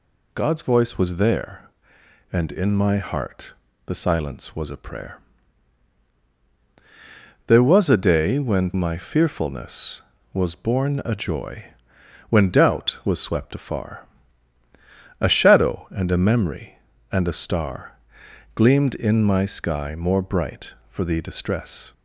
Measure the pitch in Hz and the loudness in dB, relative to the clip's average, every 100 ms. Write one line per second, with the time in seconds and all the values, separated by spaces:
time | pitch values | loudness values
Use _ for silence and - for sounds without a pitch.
0 | _ _ _ - 117 160 - 120 117 - | _ _ _ -4 -2 -2 2 2 2 0
1 | 90 87 107 80 - - - _ _ _ | -2 2 0 0 -4 -16 -20 _ _ _
2 | _ _ _ 90 82 - 98 101 101 101 | _ _ _ -2 -2 -2 0 2 2 0
3 | - 76 58 - - - _ _ - 90 | -2 -6 -6 -12 -20 -20 _ _ -6 -2
4 | 92 85 73 65 - - 78 71 - 53 | 0 0 -2 -8 -10 -8 -8 -10 -12 -12
5 | 50 - _ _ _ _ _ _ _ _ | -14 -18 _ _ _ _ _ _ _ _
6 | _ _ _ _ _ _ _ _ _ - | _ _ _ _ _ _ _ _ _ -20
7 | - - - _ - 120 123 196 175 107 | -20 -20 -20 _ 4 6 8 4 6 4
8 | 95 80 80 135 131 98 92 95 87 85 | 4 2 2 -2 0 0 0 0 -2 -4
9 | - 151 165 - 76 64 - - - - | -2 0 0 0 -6 -6 -8 -8 -8 -10
10 | _ _ _ 98 90 - 110 127 139 143 | _ _ _ -4 -2 -2 -2 -2 -2 -4
11 | - 101 - 76 50 - - _ _ _ | -4 -6 -4 -6 -6 -12 -16 _ _ _
12 | - - - 110 95 127 156 80 - - | -20 -20 0 2 4 4 4 2 -6 -4
13 | - 87 - 76 - 87 - 73 - - | -2 -2 -2 -4 -6 -12 -6 -8 -8 -16
14 | - _ _ _ _ _ _ _ _ - | -20 _ _ _ _ _ _ _ _ -20
15 | - - 95 - 185 185 76 - - 101 | -20 -2 0 4 6 6 4 -2 -10 -4
16 | 90 90 95 120 90 - - _ _ _ | 0 2 4 2 0 -4 -14 _ _ _
17 | _ 98 87 - - 90 73 65 - _ | _ -2 0 -2 -2 -2 -2 -8 -14 _
18 | _ - - - - - 113 139 143 - | _ -20 -20 -20 -14 2 4 4 2 0
19 | 107 110 104 95 98 - - 76 73 80 | 0 2 4 2 0 -2 -2 -4 -6 -4
20 | 85 95 95 95 76 - - - _ - | 0 0 0 -2 -2 -8 -18 -18 _ -6
21 | 85 82 80 - - 87 - - - _ | -2 -2 -2 -8 -6 -6 -6 -10 -10 _